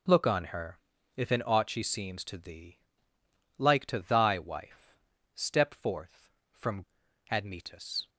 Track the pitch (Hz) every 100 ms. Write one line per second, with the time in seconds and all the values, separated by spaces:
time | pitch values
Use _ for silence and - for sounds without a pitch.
0 | - 175 123 95 87 87 82 - _ _
1 | _ - 123 120 117 110 107 120 101 -
2 | 95 90 - 90 87 80 87 _ _ _
3 | _ _ _ _ _ - 139 143 - 110
4 | 92 117 110 95 80 78 87 - _ _
5 | _ _ _ - - 147 143 - 117 85
6 | 80 _ _ _ _ _ 123 98 90 _
7 | _ _ _ 110 101 90 - 98 - -
8 | -